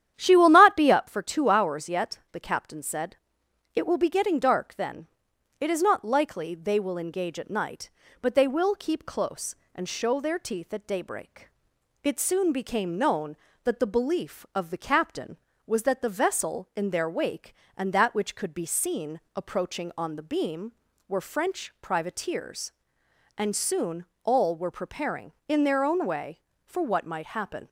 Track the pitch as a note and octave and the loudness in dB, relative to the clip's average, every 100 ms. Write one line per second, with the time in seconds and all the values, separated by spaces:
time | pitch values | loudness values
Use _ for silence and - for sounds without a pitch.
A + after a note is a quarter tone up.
0 | _ - - F4+ E4+ E4 G4+ - D4 F3 | _ -4 6 8 10 12 10 8 6 6
1 | - G#3 - - C4 G3+ F3+ D3 D#3 F3 | 4 -8 -4 0 4 4 2 -2 -4 -2
2 | A3 - _ E3+ - F3 - D#3 - D#3 | -4 -8 _ -14 -4 -4 -4 -12 -8 -6
3 | F3 - _ _ _ _ _ - D#4+ E4+ | -6 -10 _ _ _ _ _ -4 0 0
4 | E4+ F#4+ G#4 D4+ C4 G3 - - D#3+ - | 2 2 0 2 4 2 0 -8 -8 -8
5 | D#3+ _ _ _ _ _ D#4 E4 G4 G4 | -18 _ _ _ _ _ -2 2 2 2
6 | G#3 C4+ D4+ F#3 D#3+ E3+ E3 G#3 F#3 F3 | 2 0 0 -4 -8 -6 0 0 0 -6
7 | E3+ F#3 F3 E3 - G#3 D#3+ - - _ | -6 -4 -6 -6 -6 -4 -4 -8 -18 _
8 | - _ B3 A#3+ C4+ C#4+ F#4+ G4+ - D#4 | -20 _ 0 2 2 2 0 0 -4 -4
9 | - - F3+ - - - _ - F3+ - | -4 -4 -4 -4 -12 -12 _ -10 -8 -2
10 | A#3 C#4 D4+ F4 - F#3+ E3 G#3 - G3 | -2 0 -2 -4 -6 -8 -8 -10 -6 -6
11 | - G#2 - - - _ _ _ _ _ | -6 -12 -14 -20 -20 _ _ _ _ _
12 | C#4+ - - F#4 F#4 C4 A3 A#3 F#3 F3 | -4 -2 -2 2 2 0 -2 -4 -2 0
13 | C4+ E3+ D3+ D3+ _ _ - A#3+ A3 A#3 | 0 0 -4 -12 _ _ -4 0 0 0
14 | B3+ E4+ D#3+ - - F#3+ E3+ F3 - C#4+ | 0 -2 -4 -12 -8 -6 -6 -10 0 0
15 | E4 - - - _ _ - A3 C4 B3+ | 0 -8 -14 -18 _ _ -4 0 0 0
16 | A#3+ F#3+ E4 - D#3+ - F#3 - G3+ F3 | -4 0 0 0 -4 -6 -10 -4 -2 0
17 | E3 G3 D#4+ - - _ _ - F#3+ F#3+ | -2 -2 -4 -4 -16 _ _ -6 0 2
18 | A#3+ G#3+ G3 - F3 D3+ E3 - F4+ D4 | 2 2 -4 -6 -8 -6 -4 -2 -2 -4
19 | D3+ D#3+ _ - - G3+ F#3 - F3 - | -6 -12 _ -12 -4 -4 -2 -6 -8 -6
20 | E3 D#3 D#3 F4+ B3 D#3+ A3 _ _ _ | -6 -6 -6 -4 -4 -6 -10 _ _ _
21 | _ F#3+ - D4 F4+ - - _ - F3+ | _ -6 -4 -2 -2 -4 -14 _ -4 -4
22 | E3+ - - B3 - - - _ _ _ | -2 -8 -6 -6 -6 -12 -14 _ _ _
23 | _ _ _ - G#3 G3+ - F#4+ G3+ E3+ | _ _ _ -6 -4 -2 -2 -2 -2 -6
24 | - _ - B3+ F3 D#3+ F3 - F#3 - | -12 _ 0 2 2 0 -6 -6 -12 -6
25 | C#4+ D3 G#2 _ - D4+ C#4+ C4+ C#4 F4 | -6 -6 -12 _ -2 2 2 2 2 0
26 | B3+ D3+ C3+ F3 _ _ _ F4+ D4+ F3+ | -2 -4 -6 -16 _ _ _ -6 -2 -2
27 | - D#3+ D#3 A3 G3+ D3 - | -2 -10 -6 -6 -6 -10 -12